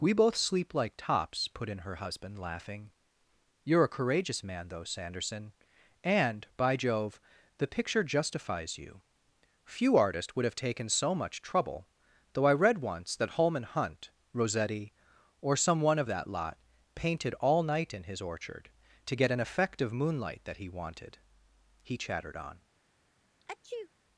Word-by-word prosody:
"We 170 +7 +5
both 220 +1 +6
sleep 180 -3 +2
like 110 -6 0
tops," - - 0
put 115 - -8
in 105 - -6
her 95 0 -9
husband, 100 +4 -8
laughing. 100 +4 -9 0.7
"You're 165 +3 +7
a - - +4
courageous 135 - 0
man, 90 -3 -9
though, 85 -2 -10
Sanderson, 105 +6 -6 0.5
and, 170 - +3
by 130 +1 +4
Jove, 110 -5 -1 0.4
the 140 - +1
picture 225 - +1
justifies 145 0 -2
you. - - -17 0.6
Few 255 +2 +3
artists 90 -3 +3
would 125 - 0
have 120 -1 0
taken 120 -3 -3
so - - +4
much - - -4
trouble, - - -1 0.5
though 135 - +3
I 140 - +9
read 205 +8 +6
once 90 - -4
that - - -2
Holman 165 -4 +4
Hunt, 115 - -4 0.2
Rossetti, 110 -2 0 0.5
or 140 0 +2
some 165 +3 +5
one 155 0 +5
of 145 - 0
that 105 -6 -4
lot, - - -5 0.4
painted 165 -7 -1
all 150 +6 +6
night 160 -2 -1
in 100 -4 -10
his 95 0 -8
orchard 85 -6 -9 0.3
to - - -3
get 130 -2 +5
an 125 - +1
effect 185 +8 0
of 125 -5 +1
moonlight 140 0 -2
that - - -8
he 100 -3 -10
wanted." 85 -2 -11 0.6
He 125 - -5
chattered - - -5
on. - - -11
125 Hz, 155 wpm, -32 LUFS, 105-155 Hz, 0.7 s, I